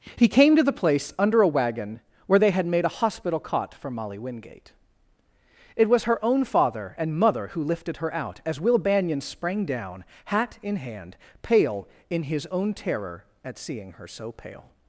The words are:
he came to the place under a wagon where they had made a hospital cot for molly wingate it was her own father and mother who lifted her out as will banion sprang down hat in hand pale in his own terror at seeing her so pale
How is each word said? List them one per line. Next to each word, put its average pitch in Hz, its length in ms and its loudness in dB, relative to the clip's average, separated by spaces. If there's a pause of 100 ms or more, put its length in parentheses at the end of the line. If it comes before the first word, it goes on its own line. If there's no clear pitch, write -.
(140)
he 233 120 6
came 285 280 8
to 302 80 6
the 254 100 2
place 147 460 0
under 214 220 4
a 196 60 6
wagon 117 540 -2 (260)
where 196 120 4
they 202 120 6
had 180 140 0
made 175 200 0
a - 160 -4
hospital 180 380 -2
cot 127 380 -4
for - 160 -10
molly 107 280 -8
wingate 120 540 -12 (1040)
it 220 120 6
was 233 160 4
her 226 200 0
own 262 200 2
father 117 540 0
and 160 220 -4
mother 143 300 2
who 160 140 -6
lifted 160 360 -4
her 160 160 -4
out 131 320 -8
as 147 140 -6
will 233 180 4
banion 175 420 0
sprang 190 440 -4
down 98 400 -8 (220)
hat 226 360 -4
in 208 140 -4
hand 110 400 -10 (260)
pale 139 460 2 (220)
in 170 140 -2
his 143 220 -4
own 190 280 -4
terror 104 500 -6 (200)
at 127 140 -10
seeing 101 340 -10
her 92 140 -16
so 117 240 -12
pale - 440 -18 (140)